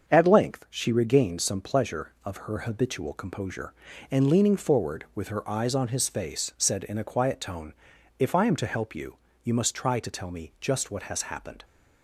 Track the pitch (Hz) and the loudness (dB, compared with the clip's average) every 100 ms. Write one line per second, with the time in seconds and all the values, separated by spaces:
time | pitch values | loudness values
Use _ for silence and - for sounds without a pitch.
0 | _ 156 175 202 82 - - - - 117 | _ 6 8 6 6 -6 -14 -4 0 2
1 | 117 139 107 85 - 98 - 139 113 80 | 6 4 4 -2 -4 -4 0 0 0 -6
2 | 71 _ 101 95 - 107 - 107 127 - | -10 _ -10 -10 -8 -6 -6 -2 -2 -2
3 | 76 - 95 - 95 - - _ - - | -8 -8 -10 -8 -8 -8 -12 _ -20 -20
4 | - 135 139 175 208 196 - 131 78 80 | -2 2 4 6 6 2 4 2 2 -8
5 | - - 95 107 - 107 120 131 123 131 | -10 -8 -6 -6 -4 -2 0 0 -2 -2
6 | - - 82 69 - _ - 101 - 104 | -2 -4 -6 -6 -8 _ -2 0 -4 -6
7 | 107 123 131 - - 87 78 - - - | -4 0 0 -2 -8 -10 -12 -16 -20 -20
8 | _ _ 131 175 233 160 120 117 110 - | _ _ 2 4 2 2 -2 -4 -4 -6
9 | 65 - _ _ 120 117 113 - 131 123 | -10 -14 _ _ -2 0 0 0 -2 -2
10 | - - 90 87 80 _ - 131 - 98 | -4 -10 -10 -10 -12 _ -2 -2 -2 -8
11 | - 90 - 78 - - - _ _ _ | -6 -8 -6 -8 -12 -16 -20 _ _ _